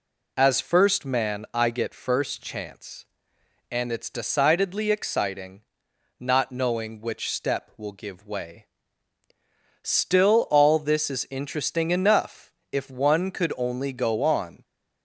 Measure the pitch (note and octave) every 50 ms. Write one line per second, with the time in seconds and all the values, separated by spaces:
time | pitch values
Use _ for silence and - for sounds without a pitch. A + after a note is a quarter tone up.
0 | _ _ _ _ _ _ _ - C3+ C3+ B2+ - - - - F3 G3 G3+ - -
1 | - C3+ B2+ A#2+ A2 G#2+ G#2 G#2 G#2+ _ - A#2 A#2+ A#2+ A#2 B2 A2+ G2+ - -
2 | - - B2 C3+ C#3+ - - - - - - A2 F2+ D#2+ - _ - - - -
3 | - _ _ _ _ _ _ _ _ _ _ _ _ _ A#2+ B2 B2 A#2+ A#2 A2+
4 | - - - A#2+ A2+ - - D3 C#3 D3+ E3 E3+ G3 F3+ F3 G#3 G#3+ G#3 G#3 G#3
5 | - - - B2+ G#2 G2 G2 F#2+ F#2 F#2 F#2+ G2+ _ _ _ _ _ _ _ _
6 | _ _ _ _ B2 B2+ B2+ C3 C3 - B2+ B2+ C3 B2 A#2 A2+ A2+ A2 A2+ G#2+
7 | A2 A#2 A2 - - - - - - C#3+ A#2+ G2+ _ _ _ - G#2+ G#2 G2+ F#2+
8 | - G2+ F#2 F#2 G2+ G#2 G#2 G2 F2 E2+ E2+ F#2+ _ _ _ _ _ _ _ _
9 | _ _ _ _ _ _ _ _ _ _ _ _ _ _ _ _ _ - - -
10 | - _ F#3 F#3 F#3+ G3+ A3 A#3 - - - D3 D3 D3+ D#3 D#3 C#3+ C#3+ D3+ D3+
11 | - - C#3 A#2+ - _ C3+ C3+ C#3+ C#3+ - D#3 - - - E3 E3 E3 F3 F#3
12 | F#3 G3+ G#3+ E3 G2 - - - - _ _ _ _ _ - C#3 - - C3+ B2+
13 | C3+ D3 D3+ E3 F3+ F#3+ F3+ - F#3 D#3 D3 B2+ B2 B2 B2 B2+ C3+ C#3 C3 A#2+
14 | B2 A2+ A2+ A2 C3+ D#3 D3+ A2+ F2+ E2+ E2 - _ _ _ _ _ _ _ _